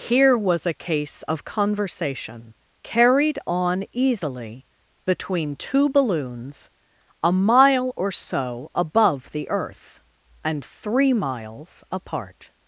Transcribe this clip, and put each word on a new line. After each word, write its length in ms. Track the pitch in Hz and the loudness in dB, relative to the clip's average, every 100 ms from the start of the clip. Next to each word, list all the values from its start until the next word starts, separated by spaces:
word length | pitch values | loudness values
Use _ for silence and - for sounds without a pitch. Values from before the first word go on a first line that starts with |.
| - | 2
Here 280 | 247 269 | 4 6
was 300 | 240 202 170 | 4 2 0
a 80 | 170 | -2
case 480 | - - 156 147 - - | -4 -2 -2 -2 -8 -4
of 180 | 156 | -6
conversation 1080 | - - 208 208 202 - 151 131 - 120 113 - _ _ | -4 -2 0 0 -4 -4 -4 -4 -8 -12 -16 -20 _ _
carried 560 | - 233 240 269 302 285 | -4 4 4 6 2 -2
on 400 | - 180 180 185 196 | -2 0 0 0 -4
easily 760 | 240 262 233 156 127 110 120 _ _ _ _ | 0 0 0 -4 -6 -10 -12 _ _ _ _
between 500 | - 180 - 180 151 | -2 -2 -2 -2 -2
two 360 | 143 - 269 285 | -6 0 2 4
balloons 800 | 285 254 165 127 120 127 - - _ _ _ _ _ | 2 2 0 -4 -8 -10 -14 -20 _ _ _ _ _
a 80 | 170 | 0
mile 640 | 185 196 247 269 269 254 | 2 4 6 6 4 -2
or 160 | - 196 | -2 -4
so 600 | - - 156 127 120 143 | -4 -4 -2 -2 -6 -4
above 600 | - 160 226 208 139 - | -2 0 4 4 2 -6
the 160 | 151 - | -8 -4
earth 500 | 196 - - - - _ _ _ _ | -4 -4 -10 -20 -20 _ _ _ _
and 200 | 156 151 | -4 -4
three 480 | - - 214 240 269 | -8 -10 -2 2 4
miles 720 | 240 143 120 110 113 160 - - | 2 0 -4 -8 -12 -14 -18 -8
apart. 600 | 185 - 143 95 - - _ | -8 -4 -6 -6 -14 -20 _